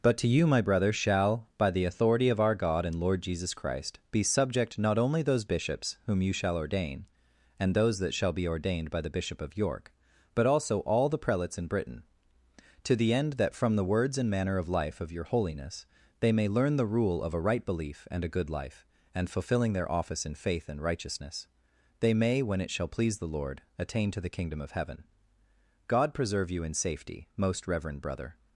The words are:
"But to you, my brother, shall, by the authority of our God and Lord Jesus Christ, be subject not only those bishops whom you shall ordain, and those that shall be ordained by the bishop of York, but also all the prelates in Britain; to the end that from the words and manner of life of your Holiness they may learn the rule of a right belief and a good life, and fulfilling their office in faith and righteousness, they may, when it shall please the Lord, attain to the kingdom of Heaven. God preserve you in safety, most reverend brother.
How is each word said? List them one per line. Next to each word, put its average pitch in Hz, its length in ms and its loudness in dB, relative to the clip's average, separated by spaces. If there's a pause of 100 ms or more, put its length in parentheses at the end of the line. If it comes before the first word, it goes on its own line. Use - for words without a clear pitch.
"But 117 160 4
to - 80 0
you, 143 200 4
my 135 140 4
brother, 98 300 4
shall, 104 560 2 (120)
by 104 100 6
the 92 160 2
authority 117 440 2
of 107 100 2
our 110 160 4
God 87 320 0
and 82 80 -2
Lord 90 260 2
Jesus 90 320 -4
Christ, - 460 -6 (100)
be 107 140 0
subject 127 560 0
not 107 180 2
only 139 240 2
those 131 240 0
bishops - 520 -4 (100)
whom 95 160 2
you 95 100 2
shall 87 240 -2
ordain, 78 480 -4 (540)
and 95 160 2
those 110 240 4
that 92 160 0
shall 92 180 0
be 87 140 0
ordained 82 420 0
by 85 120 -2
the 78 100 -4
bishop - 300 -4
of 78 140 -8
York, 82 380 -4 (400)
but 120 140 4
also 135 320 2
all 123 280 2
the 151 120 0
prelates 90 400 -2
in 87 80 -6
Britain; 80 360 -4 (800)
to 131 120 4
the 113 180 2
end 143 200 0
that 113 200 0
from 113 220 0
the 101 100 2
words 120 320 0
and 127 100 0
manner 95 300 0
of 85 100 -2
life 85 340 -2
of 82 100 -6
your 85 140 -6
Holiness 82 600 -4 (340)
they 117 120 4
may 107 160 4
learn 131 300 2
the 117 120 0
rule 104 320 2
of 80 140 -4
a 82 60 0
right 110 220 0
belief 82 460 -6
and 87 140 -2
a 82 100 -4
good 85 160 0
life, 71 380 -8 (260)
and 90 160 -2
fulfilling 117 440 0
their 90 180 -2
office - 340 -2
in - 80 -6
faith 87 340 -4
and 73 140 -8
righteousness, - 680 -4 (520)
they 113 140 4
may, 117 280 4
when 101 200 0
it - 100 -4
shall 87 160 -4
please 113 320 -2
the 87 80 -6
Lord, 71 340 -4 (160)
attain 107 320 -2
to 95 120 -4
the 87 120 -8
kingdom 78 280 -4
of 71 100 -10
Heaven. - 320 -6 (840)
God 135 280 2
preserve 101 340 0
you 87 140 -2
in 80 100 -4
safety, 80 540 -6 (100)
most 95 300 0
reverend 78 340 -4
brother. 67 360 -8 (180)